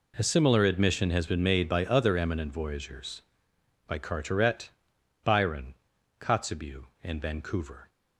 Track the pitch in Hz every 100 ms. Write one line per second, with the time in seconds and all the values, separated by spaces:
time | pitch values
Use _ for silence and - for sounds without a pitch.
0 | _ - 107 170 147 113 101 90 98 -
1 | 92 87 82 90 92 92 80 87 90 131
2 | 113 87 85 80 73 80 78 73 - 64
3 | - - _ _ _ _ _ _ - 80
4 | - 80 - 95 117 - - _ _ _
5 | _ _ - 104 95 73 64 - _ _
6 | _ _ - 113 - 76 73 67 64 _
7 | 90 80 78 78 - 92 76 - - _
8 | _